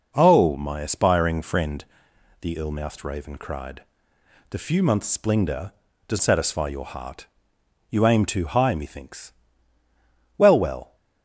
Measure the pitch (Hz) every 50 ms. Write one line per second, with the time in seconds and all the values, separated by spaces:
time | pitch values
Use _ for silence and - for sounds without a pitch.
0 | _ _ _ 135 160 185 175 135 92 80 71 67 71 73 73 73 73 73 - _
1 | 107 92 90 87 82 82 82 80 78 - - 92 80 76 73 71 - _ _ _
2 | _ _ _ _ _ _ _ _ - 85 82 78 78 76 76 73 73 69 - -
3 | - 71 71 73 69 73 73 71 - - 73 67 65 67 67 - _ _ _ _
4 | _ _ _ _ _ _ _ _ _ _ - 107 - - 151 185 190 151 107 101
5 | - - - - - 107 107 110 95 76 69 67 85 98 _ _ _ _ _ _
6 | _ - - 95 - - 98 80 76 - - 85 76 73 71 67 65 - - 67
7 | 62 65 - - - _ _ _ _ _ _ _ _ _ _ _ _ _ - 107
8 | 110 113 117 107 104 - - 101 85 76 - 123 131 127 98 78 73 - - 71
9 | 67 - - - - - _ _ _ _ _ _ _ _ _ _ _ _ _ _
10 | _ _ _ _ _ _ _ - 202 208 175 117 92 71 65 64 62 _ _ _
11 | _ _ _ _